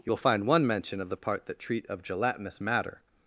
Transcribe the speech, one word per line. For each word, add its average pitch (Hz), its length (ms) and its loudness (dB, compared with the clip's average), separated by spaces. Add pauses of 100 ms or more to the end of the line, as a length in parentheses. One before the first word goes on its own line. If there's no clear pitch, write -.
You - 80 -2
will 110 80 2
find 107 300 4
one 156 180 6
mention 101 360 0
of 92 80 -6
the 92 80 -4
part - 280 -4
that - 140 -10
treat - 280 -4
of 95 140 -6
gelatinous 98 600 -4
matter. 110 420 -2 (240)